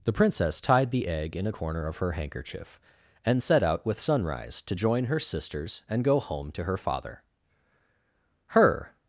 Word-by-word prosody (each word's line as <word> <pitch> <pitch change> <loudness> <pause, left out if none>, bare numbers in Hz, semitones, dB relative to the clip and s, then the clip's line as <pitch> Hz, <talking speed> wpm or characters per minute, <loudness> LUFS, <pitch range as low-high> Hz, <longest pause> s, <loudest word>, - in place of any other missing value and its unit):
The - - 0
Princess 210 -1 +3
tied 130 -2 +4
the 125 -5 -1
egg 80 -1 -4
in 90 +4 -4
a 110 - -1
corner 80 -5 -5
of 80 - -7
her 90 -1 -2
handkerchief, 75 -3 -9 0.5
and 125 +2 +3
set 155 +1 +5
out - - 0
with 110 0 -2
Sunrise 95 - -1
to 100 - -5
join 115 +6 +1
her 155 +5 -1
sisters 75 - -3
and 115 +3 -1
go 140 +1 +4
home 75 - -7
to 85 - -7
her 95 0 -2
father. - - -6 1.2
Her - - +4
105 Hz, 180 wpm, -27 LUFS, 80-125 Hz, 1.2 s, set